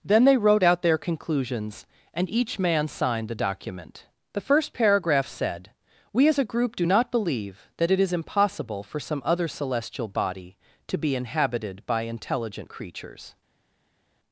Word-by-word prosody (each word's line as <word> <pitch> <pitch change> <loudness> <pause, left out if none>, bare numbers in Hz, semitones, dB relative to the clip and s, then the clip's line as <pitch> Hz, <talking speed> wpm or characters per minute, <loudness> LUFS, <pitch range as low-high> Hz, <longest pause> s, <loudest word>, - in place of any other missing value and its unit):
Then 220 +4 +6
they 275 -1 +8
wrote 210 -3 +5
out 175 0 +5
their 165 -2 +4
conclusions 130 - -4 0.3
and 180 +3 -1
each 235 -1 -1
man 165 -5 +2
signed 115 -5 -2
the 115 - -5
document. 95 -4 -6 0.3
The 205 - -3
first 295 +2 +2
paragraph 190 - +3
said: 90 +4 -5 0.4
We 270 +6 +6
as 295 -3 +3
a 270 - +3
group 235 +1 -1
do 175 -1 0
not 205 +8 +3
believe 125 - -3
that 170 +2 +1
it 190 - +4
is 190 -2 +2
impossible 160 - -1
for 150 - -7
some 150 -1 -4
other 170 0 +1
celestial 125 -5 -4
body 95 -2 -4 0.3
to - - -2
be 145 -3 -1
inhabited 120 -6 -2
by 115 -2 0
intelligent 115 -1 -5
creatures. - - -12
155 Hz, 160 wpm, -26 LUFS, -, 0.4 s, they